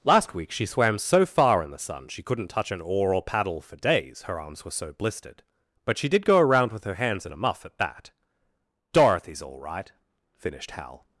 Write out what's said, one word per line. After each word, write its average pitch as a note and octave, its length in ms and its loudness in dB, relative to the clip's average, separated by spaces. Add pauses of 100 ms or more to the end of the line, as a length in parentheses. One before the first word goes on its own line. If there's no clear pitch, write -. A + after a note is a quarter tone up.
Last G3 300 4
week E2 160 -6
she - 160 -4
swam A2 320 2
so F3+ 300 4
far A#2+ 340 4
in D2+ 80 -8
the C#2+ 80 -14
sun C2+ 300 -12
she - 160 -14
couldn't A2+ 240 -4
touch - 240 -6
an F2+ 100 -6
oar F#2+ 320 2
or F#2 80 2
paddle F#2+ 400 -2
for - 140 -20
days, E2+ 480 -2
her F2 160 -6
arms D2+ 260 -14
were E2 60 -10
so D2+ 220 -8
blistered. - 500 -8 (420)
But - 120 -2
she D3 120 -4
did G3 160 0
go G3 140 6
around C3 320 4
with A2 140 -12
her G2 100 -6
hands G#2 300 -4
in E2 60 -12
a C#2+ 60 -14
muff G#2 280 -4
at - 120 -20
that. - 320 -6 (840)
Dorothy's F2 500 4
all C2+ 160 -14
right," D#2+ 320 -10 (440)
finished - 360 -10
Hal. C2 340 -16 (140)